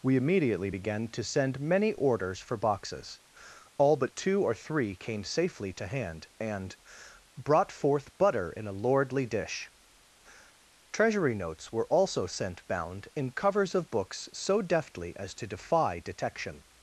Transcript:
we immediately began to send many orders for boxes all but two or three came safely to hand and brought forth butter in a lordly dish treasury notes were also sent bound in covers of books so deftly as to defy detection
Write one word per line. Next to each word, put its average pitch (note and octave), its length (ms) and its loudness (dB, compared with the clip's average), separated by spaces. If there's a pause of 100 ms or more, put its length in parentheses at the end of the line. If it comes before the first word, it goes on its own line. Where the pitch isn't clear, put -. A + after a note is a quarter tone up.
we C3 120 6
immediately B2 560 4
began G#2 400 -2
to A#2 160 -6
send C3+ 340 0
many F#3+ 320 2
orders G2+ 480 0
for - 160 -4
boxes G2+ 640 -4 (580)
all D3 200 6
but C3 180 0
two G3 260 2
or A#2 140 2
three A#2+ 400 -2
came G#2 300 -6
safely C3+ 480 -2
to G2+ 140 -8
hand F2+ 420 -6 (100)
and G2+ 380 -6 (600)
brought D3+ 320 4
forth - 480 0
butter A#2+ 360 4
in G#2+ 120 -8
a G#2 60 -6
lordly C3 540 2
dish G#2+ 460 -4 (1200)
treasury G#3 420 4
notes E2+ 380 -8
were A2+ 140 0
also D3 400 2
sent F#2 420 -6
bound F#2 460 -4
in C3 160 -2
covers G3 440 0
of F3+ 160 -2
books - 420 -4
so G3+ 280 0
deftly D#3+ 560 -2
as G2 180 -10
to A#2 120 -10
defy G#2 520 0
detection - 640 -8 (200)